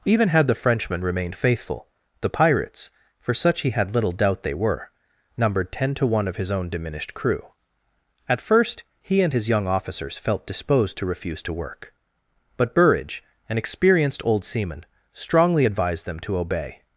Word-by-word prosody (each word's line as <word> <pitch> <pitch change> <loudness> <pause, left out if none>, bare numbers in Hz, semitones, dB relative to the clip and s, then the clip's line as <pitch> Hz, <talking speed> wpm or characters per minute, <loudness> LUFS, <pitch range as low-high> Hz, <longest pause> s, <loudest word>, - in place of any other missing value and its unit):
Even 225 +1 +4
had 160 -3 +5
the 120 - +3
Frenchmen 110 -8 0
remained 90 0 -3
faithful, 125 -1 -1 0.3
the - - 0
pirates, - - +1 0.3
for 120 - -2
such 170 +6 +3
he 140 - +1
had 105 -4 -1
little 115 -6 +1
doubt 95 +1 +1
they - - -3
were, - - -2 0.5
numbered 100 -6 0
ten 135 +1 -2
to 140 -1 +1
one 110 -4 +1
of 95 - -5
his 95 -1 -3
own 95 -3 -2
diminished 80 -3 -6
crew. - - -2 0.8
At 125 -1 +1
first 235 +2 +3 0.2
he 195 0 +2
and 175 -6 +1
his 120 -4 -1
young 105 -4 +2
officers 95 0 -3
felt - - -3
disposed 120 -10 +1
to - - -4
refuse 90 -3 -5
to 85 - -5
work, 85 -1 -10 0.6
but - - 0
Burridge, - - +4 0.3
an 110 - -2
experienced 150 - +3
old 110 -4 +1
seaman, 90 -8 -4 0.3
strongly 165 -3 +4
advised 90 -6 0
them 85 -2 -7
to 95 +1 -4
obey. 85 -1 -5
110 Hz, 175 wpm, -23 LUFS, 90-135 Hz, 0.8 s, had